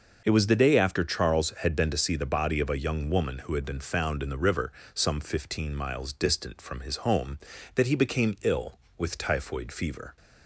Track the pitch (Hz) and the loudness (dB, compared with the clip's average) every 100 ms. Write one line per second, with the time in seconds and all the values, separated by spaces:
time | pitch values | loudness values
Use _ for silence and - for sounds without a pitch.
0 | _ _ 107 110 104 113 135 135 95 - | _ _ 4 4 6 6 8 6 4 0
1 | 82 - 85 80 80 - 85 78 80 76 | -2 2 4 4 2 -2 -2 2 0 0
2 | - 78 71 76 78 76 69 71 78 78 | -2 -2 -2 -2 0 0 0 -2 -2 -2
3 | 73 90 73 65 - 73 67 67 - 87 | 0 0 0 -6 -4 -4 -4 -8 -4 -2
4 | 80 73 67 67 92 90 - - - - | -2 -2 -4 0 0 0 -4 -10 -12 -4
5 | - 76 - 95 - - 76 71 69 65 | -2 -2 -4 -6 -4 -6 -4 -4 -6 -6
6 | 67 - 76 - 60 - - 64 65 - | -8 -2 0 0 -4 -14 -12 -10 -8 -4
7 | 117 92 65 73 - - - - 123 143 | 2 2 0 -10 -14 -18 -4 0 0 2
8 | 131 - 110 101 113 73 - - _ - | 2 2 0 0 0 0 -2 -14 _ -6
9 | 82 - - 69 - 65 60 - 82 50 | -4 -4 -2 -2 -2 -8 -8 -6 -6 -6
10 | - - - - | -14 -18 -20 -20